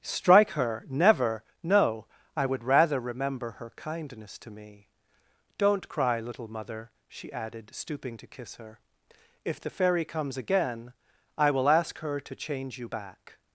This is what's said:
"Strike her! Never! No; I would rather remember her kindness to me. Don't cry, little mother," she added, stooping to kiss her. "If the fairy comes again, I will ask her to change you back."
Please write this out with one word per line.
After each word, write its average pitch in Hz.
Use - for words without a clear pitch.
"Strike -
her! 117
Never! 135
No; 147
I 139
would 127
rather 139
remember 123
her 117
kindness 143
to -
me. 104
Don't 202
cry, 123
little 117
mother," 110
she -
added, 113
stooping 135
to -
kiss -
her. 110
"If 165
the 156
fairy 180
comes 143
again, 123
I 147
will 135
ask 156
her 143
to -
change 131
you 123
back." 101